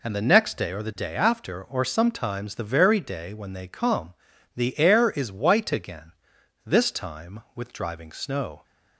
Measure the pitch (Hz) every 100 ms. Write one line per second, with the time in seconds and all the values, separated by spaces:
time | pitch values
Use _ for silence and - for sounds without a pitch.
0 | 117 104 110 196 - - 90 95 107 -
1 | 85 90 202 - - 90 - 131 127 -
2 | 233 - 110 98 104 - 107 131 190 220
3 | 139 87 85 107 98 95 92 - 240 165
4 | 82 - _ _ _ - 123 - 165 220
5 | 233 - 117 95 143 214 - 120 95 78
6 | 80 _ _ _ _ _ 110 175 247 -
7 | 90 78 85 104 - - 120 - 90 82
8 | 80 - - 139 101 76 _ _ _